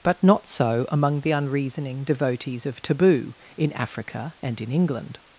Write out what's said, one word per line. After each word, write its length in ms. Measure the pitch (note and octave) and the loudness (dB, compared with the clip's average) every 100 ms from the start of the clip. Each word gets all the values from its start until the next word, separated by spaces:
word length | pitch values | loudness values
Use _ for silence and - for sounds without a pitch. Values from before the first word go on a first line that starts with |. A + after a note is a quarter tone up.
But 200 | F3 F3 | 0 4
not 240 | F#3+ G#3 - | 6 6 0
so 380 | - A#2+ A#2 B2+ | 0 2 2 0
among 320 | D3 C#3+ D3 | 2 2 0
the 100 | D3+ | 0
unreasoning 720 | D3 C#3+ C#3 C3+ - C#3 C3 | 0 0 -2 -4 -6 -8 -6
devotees 640 | C#3 C3 C#3 B2 - B2 | -2 0 0 -2 -6 -6
of 160 | C#3 B2 | -8 -8
taboo, 540 | - C#3+ F#3+ C#3+ - - - | -4 4 4 4 0 -14 -18
in 160 | - D3+ | -2 -2
Africa 600 | - A#2+ - A2 A#2 C3+ - | -2 -6 -6 -10 -8 -10 -8
and 180 | C3+ A2 | -8 -6
in 120 | A2 | -2
England. 480 | D3 F3+ A#2+ - - - | 0 0 -2 -8 -16 -18